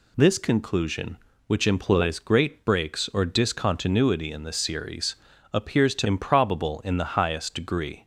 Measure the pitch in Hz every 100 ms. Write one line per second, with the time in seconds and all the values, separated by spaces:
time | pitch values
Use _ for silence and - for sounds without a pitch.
0 | _ - 156 196 - 113 - 92 82 -
1 | 87 87 _ _ _ 107 107 95 - 92
2 | 85 - - 113 151 - - 92 78 -
3 | - 101 90 113 117 - 107 87 92 98
4 | 131 87 78 76 78 - - 78 - 82
5 | - - _ _ _ - - 143 135 -
6 | 110 98 - 139 120 85 80 78 98 90
7 | 82 - 85 80 - - 87 87 73 -